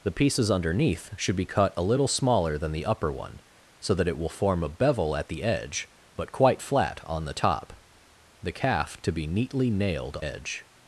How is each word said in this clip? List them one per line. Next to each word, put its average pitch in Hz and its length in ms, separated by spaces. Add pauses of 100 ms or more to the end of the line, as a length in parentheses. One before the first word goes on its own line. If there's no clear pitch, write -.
The 98 80
pieces 131 380
underneath 92 640
should - 200
be 92 100
cut 98 320
a 85 60
little 123 240
smaller 95 500
than 78 140
the 78 140
upper 92 260
one, 52 300 (380)
so - 140
that 87 140
it 85 100
will 80 120
form 92 340
a 76 60
bevel 87 460
at 73 140
the 78 140
edge, 76 460 (260)
but 80 160
quite 131 300
flat - 440
on 80 200
the 69 80
top. - 400 (680)
The 90 100
calf 98 520
to - 80
be 80 160
neatly 123 420
nailed 92 520
edge. - 440 (240)